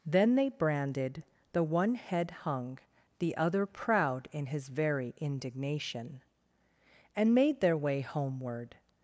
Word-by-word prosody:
Then 190 +9 +6
they 275 +1 +4
branded, 140 - -1 0.3
the 170 - +2
one 175 +9 +2
head 175 -6 -3
hung, 130 -4 -5 0.4
the 170 -2 -1
other 195 +5 +2
proud 195 - +1
in 150 -2 -5
his 140 -1 -6
very 140 -3 -1
indignation, 135 -1 -5 1.0
and 220 +2 +6
made 275 +2 +5
their 170 -3 +5
way 145 -2 0
homeward. 130 -3 -5
150 Hz, 125 wpm, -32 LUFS, 130-180 Hz, 1.0 s, Then